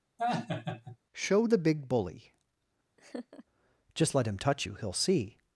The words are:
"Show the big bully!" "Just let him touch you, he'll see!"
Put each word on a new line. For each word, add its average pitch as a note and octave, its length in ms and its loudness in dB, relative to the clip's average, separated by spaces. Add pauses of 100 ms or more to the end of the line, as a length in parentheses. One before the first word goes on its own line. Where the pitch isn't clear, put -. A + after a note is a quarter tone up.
(1120)
"Show A3 340 2
the A3 100 6
big D#3 300 2
bully!" A2 460 -2 (1600)
"Just - 180 2
let B2+ 140 2
him G2+ 100 -4
touch C#3+ 300 0
you, G#2 80 -8
he'll G2+ 180 -6
see!" C3 460 0 (180)